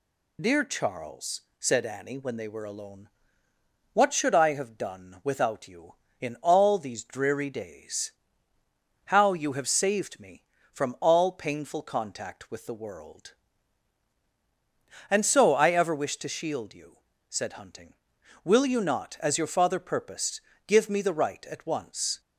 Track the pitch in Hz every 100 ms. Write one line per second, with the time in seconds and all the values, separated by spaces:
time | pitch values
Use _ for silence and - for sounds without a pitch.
0 | _ _ _ - 180 294 269 - 120 87
1 | 76 64 - - _ _ - 127 113 101
2 | 98 131 131 113 110 107 107 104 101 98
3 | 104 _ _ _ _ _ _ _ _ 196
4 | 277 - 277 180 156 143 120 110 107 92
5 | 92 90 139 135 120 107 - 87 85 _
6 | _ _ 123 117 175 185 202 202 139 113
7 | - 127 139 143 143 127 90 73 85 -
8 | - _ _ _ _ _ _ _ _ _
9 | - 196 202 180 147 135 127 - 196 202
10 | - - 98 85 _ _ _ - 131 123
11 | 165 170 185 180 151 147 139 160 - 127
12 | 107 - 95 - - 113 - 110 107 87
13 | 78 - - _ _ _ _ _ _ _
14 | _ _ _ _ _ _ _ _ _ -
15 | - 202 208 285 208 135 156 175 165 147
16 | 143 - 139 - 160 143 101 87 78 _
17 | _ _ _ - 113 - 95 - 85 _
18 | _ _ _ - 156 233 277 247 180 117
19 | 87 - 151 147 151 - 180 180 - -
20 | - 92 - - _ _ - 214 208 202
21 | 196 156 120 92 - 151 - 135 92 -
22 | - - _